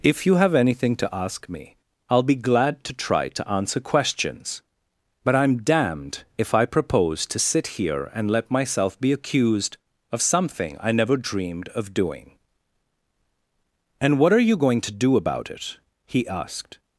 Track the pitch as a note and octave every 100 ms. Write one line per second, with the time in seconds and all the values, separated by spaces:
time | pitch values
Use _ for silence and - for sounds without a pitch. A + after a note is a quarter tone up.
0 | - D3+ F3+ F#3 F#3+ D#3 B2 A#2+ A#2+ A#2
1 | - F#2+ F#2 - - E2 - _ _ _
2 | _ B2 C3 C3+ A#2+ A#2+ C#3 C#3+ - -
3 | - E2 C2+ - - G2+ G2 C3 - D3+
4 | C3 - F2 B1+ - - _ _ _ _
5 | _ _ B2+ C3 C#3 B2 G#2+ D#3+ G#2 D#2
6 | C#2 - - - A2+ A2 A#2+ D#3 - A#2+
7 | E2+ D#2+ - - - D#3+ - - F2 C#2+
8 | C#2 A2+ G#2+ A2+ - B2+ C3+ - F#2+ -
9 | C3 C#3 - C#3+ A#2 G#2+ - - _ _
10 | _ A#2 - - F3+ - E2+ D2 G#2+ A2+
11 | A2+ C3+ - G2+ F2+ E2+ E2+ B2 G2 G2
12 | F2 C2 - _ _ _ _ _ _ _
13 | _ _ _ _ _ _ _ _ _ _
14 | C#3 C#3+ D#3+ A3 A3+ G#3 C#3 A#2+ - G2+
15 | C3 B2 D#2+ B1+ - - - - _ _
16 | _ B2+ - F#2 D2 - - - _